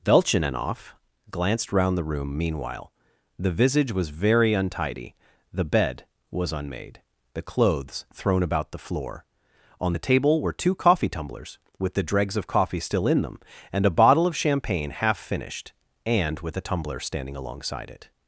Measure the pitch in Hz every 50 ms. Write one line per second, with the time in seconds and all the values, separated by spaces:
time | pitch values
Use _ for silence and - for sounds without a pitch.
0 | _ 104 117 170 185 - - 92 78 69 65 60 60 78 107 - - - - _
1 | _ _ _ _ _ 110 - 87 87 95 110 117 - - 98 95 92 92 92 87
2 | 78 78 76 71 71 69 71 76 85 82 80 76 64 62 62 52 50 - _ _
3 | _ _ _ _ _ _ _ - 90 95 82 87 120 135 131 147 143 123 98 92
4 | 87 76 73 78 95 107 113 117 113 110 107 98 98 92 - - 80 71 62 67
5 | 60 - _ _ _ _ _ _ _ _ - 92 87 76 - 110 95 69 64 65
6 | - _ _ _ _ _ - 90 90 76 78 73 71 71 65 57 50 52 - -
7 | _ _ _ _ _ _ _ - - - - 127 120 101 82 71 67 - - -
8 | - _ - - - 101 95 92 90 80 82 78 78 _ - 82 - - 90 76
9 | 67 60 50 - _ _ _ _ _ _ _ _ _ _ _ _ 92 87 85 82
10 | - - 131 131 131 143 156 160 110 87 - - - 180 190 - - 175 185 -
11 | - 92 - 85 73 69 60 53 - - - _ _ _ _ _ 95 92 _ 101
12 | 87 78 101 101 101 98 98 107 92 - - 104 95 - - 87 - - - 95
13 | 90 123 165 143 82 62 50 - - - - - - - - 98 98 98 80 117
14 | 110 123 139 156 175 180 156 - - 151 143 139 - 110 98 80 73 71 65 -
15 | 110 110 107 - - - - 73 64 - - - - - _ _ _ _ _ _
16 | _ 113 117 104 85 76 82 - 82 82 - 92 - - 95 87 78 76 67 62
17 | - - - 73 65 67 69 69 65 60 62 71 - - - 60 53 - 50 -
18 | - _ _ _ _